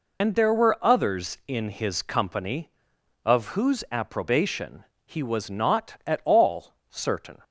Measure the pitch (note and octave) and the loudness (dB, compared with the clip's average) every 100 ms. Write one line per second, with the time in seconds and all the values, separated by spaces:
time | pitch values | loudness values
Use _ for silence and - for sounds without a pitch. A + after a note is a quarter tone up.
0 | _ _ G#3+ G#3 A3 A3 A#3 - G3+ B3 | _ _ 0 4 4 4 4 4 4 4
1 | A#2 F#2+ F2+ - - B2 G#2+ G2+ G#2+ F2+ | 4 -2 -6 -12 -6 -4 -4 -2 -2 -2
2 | - B2+ F#2+ G#2 F#2+ C#3 D#3+ _ _ _ | -2 -2 0 -4 -4 -8 -10 _ _ _
3 | _ _ A2 A#2+ G#2+ F#3+ C4 C4+ - A#2+ | _ _ 2 2 2 -2 -2 -2 -4 -6
4 | A2 G#2+ F2+ B2+ F3+ - D#2+ - - _ | -4 -6 0 0 0 -6 -10 -14 -20 _
5 | _ D#3+ B2+ A2+ G#2 G2+ A#2 A3 - - | _ -8 -4 -4 -4 -2 0 0 -4 -14
6 | - D#3 - G#3+ B2 F2 - _ _ - | -6 -4 2 4 4 0 -12 _ _ -8
7 | - F2+ - - _ | -4 -4 -6 -20 _